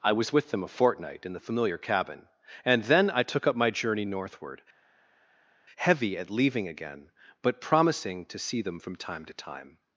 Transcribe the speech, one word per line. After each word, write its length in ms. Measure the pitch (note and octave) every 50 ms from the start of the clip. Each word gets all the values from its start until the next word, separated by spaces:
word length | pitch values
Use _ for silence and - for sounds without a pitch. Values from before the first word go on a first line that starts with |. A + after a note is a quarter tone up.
| -
I 80 | G#2
was 220 | G#2+ A2 A#2 - -
with 160 | D3 - -
them 140 | - G2+ F2+
a 40 |
fortnight 600 | E2+ - - B2 B2 A2 - E2+ D2+ C#2+ - -
in 60 | F#2 F#2
the 60 | E2+
familiar 380 | - - A2+ A#2 A#2 G2+ E2+
cabin, 500 | E2+ - - G#2+ F#2 F2+ - D2 - - _ _ _ _ - - - -
and 200 | B2+ B2+ A#2 G#2
then 260 | A#2 D3 F3 G3+ G3+
I 100 | C3 B2
took 240 | A#2+ - - D3 -
up 100 | D3+ B2
my 140 | A#2+ A#2+ A#2
journey 360 | G#2 - - A2+ G#2+ G#2+ G#2
northward, 580 | G2 G2 F#2+ F#2 F2+ - - - C#2 C2+ - _ _ _ _ _ _ _ _ _ _ _ _ _ _ _ _ _ _ _ _ _ - -
heavy 420 | - - F3 F3+ C#3+ B2 G2+ F#2
at 140 | E2+ F2+ F2
leaving 380 | G#2 A#2 C3 C#3 A#2+ A#2+ G2 F2
again, 420 | D#2 D2+ D#2+ D2+ C#2+ C#2+ C#2+ D#2+ _ _ - - _ _
but 180 | - A#2+ A#2+ -
promising 640 | - - D#3 D#3 E3 E3 D3+ - - G2+ F2+ F2+ E2+
to 120 | _ - G2+
see 220 | - - - A#2
them 180 | G2 F#2+ E2+
from 180 | E2+ - F2+ F#2
time 300 | - - - F2 D#2+ D#2
to 80 | D#2 -
time. 460 | - - - C#2 C#2 C#2 C#2 C2+ _ _ _ _